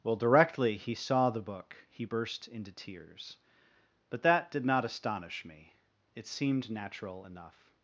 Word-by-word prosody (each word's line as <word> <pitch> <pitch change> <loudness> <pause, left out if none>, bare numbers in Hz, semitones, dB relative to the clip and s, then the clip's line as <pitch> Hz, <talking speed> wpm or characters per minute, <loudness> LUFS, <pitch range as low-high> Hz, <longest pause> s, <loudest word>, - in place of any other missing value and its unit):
Well, 115 - 0
directly 125 -1 +5
he 115 +3 -6
saw 130 +2 +2
the 115 -2 -6
book, 95 -3 -13
he 120 - -9
burst 115 0 -5
into 110 -4 -12
tears; 90 -3 -15 0.7
but - - -7
that 170 +1 +4
did 145 -4 -4
not 130 -2 +3
astonish 100 -6 -6
me, 80 -1 -21 0.4
it 115 - -14
seemed 135 -4 -2
natural 100 -3 -10
enough. 90 -4 -20
115 Hz, 155 wpm, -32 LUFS, 95-130 Hz, 0.7 s, directly